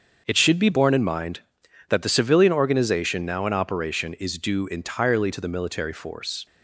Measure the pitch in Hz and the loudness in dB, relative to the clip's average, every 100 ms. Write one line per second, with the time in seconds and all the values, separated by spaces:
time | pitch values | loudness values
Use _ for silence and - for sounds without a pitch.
0 | _ _ - 110 - 170 214 135 135 135 | _ _ -2 2 4 4 2 4 4 4
1 | 101 80 82 - _ _ _ - _ 101 | 2 -2 -6 -10 _ _ _ -20 _ 0
2 | - - 120 160 190 156 135 131 117 87 | 2 0 4 6 6 4 2 2 2 0
3 | 85 92 87 90 101 101 92 90 80 - | 0 -4 -4 -2 0 0 0 -2 -2 -4
4 | 82 82 92 82 104 98 95 87 - - | -6 -6 -6 -4 -2 -2 -2 -6 -8 -2
5 | 123 113 101 92 87 90 90 - 80 80 | 2 2 0 -4 -6 -4 -4 -4 -6 -6
6 | 82 80 - - - _ | -12 -12 -12 -12 -14 _